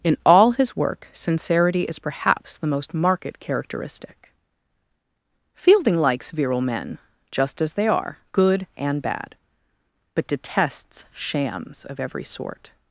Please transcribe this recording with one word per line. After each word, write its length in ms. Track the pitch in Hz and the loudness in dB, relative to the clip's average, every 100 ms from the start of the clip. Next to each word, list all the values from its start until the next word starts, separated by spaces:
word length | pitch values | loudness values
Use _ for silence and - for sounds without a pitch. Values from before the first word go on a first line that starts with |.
In 140 | 170 151 | 0 2
all 260 | - 180 233 | 6 8 8
his 240 | 240 262 | 4 -2
work 320 | - 147 - - | -2 -4 -4 -14
sincerity 720 | - - 165 - 170 175 180 | -8 -4 -4 0 2 2 0
is 160 | - - | -4 -6
perhaps 580 | 151 - - - - - | -8 -2 0 0 -4 -6
the 100 | 156 | -4
most 260 | 143 - | -4 -4
marked 460 | 160 180 185 - - | 0 0 0 -4 -12
characteristic. 920 | - 131 135 - - - - - _ _ _ _ _ _ _ _ _ _ _ _ _ | -6 -6 -4 -8 -8 -12 -16 -18 _ _ _ _ _ _ _ _ _ _ _ _ _
Fielding 440 | _ - 403 262 170 | _ 6 6 6 2
likes 340 | 143 123 - | 2 0 -4
virile 300 | 156 131 127 | -4 0 0
men, 360 | 127 113 73 147 _ _ _ | 0 -4 -6 -12 _ _ _
just 320 | - 139 - | -2 -2 0
as 120 | 156 | -4
they 140 | - 214 | 0 0
are, 300 | 175 - - _ | 0 -4 -14 _
good 340 | - 190 190 185 | 2 2 2 -4
and 260 | - 143 143 | -6 -4 -2
bad, 340 | 127 - - - _ _ _ _ _ _ _ | -4 -6 -10 -18 _ _ _ _ _ _ _
but 100 | - | -6
detests 800 | - 143 - - 151 - - - - | -4 -6 -2 0 0 -4 -20 -20 -20
shams 760 | - - 143 135 92 - - | -12 -6 -4 -4 -6 -12 -16
of 140 | - 135 | -14 -8
every 240 | 131 143 | -8 -8
sort. 480 | 139 - - - - _ _ | -10 -10 -10 -12 -20 _ _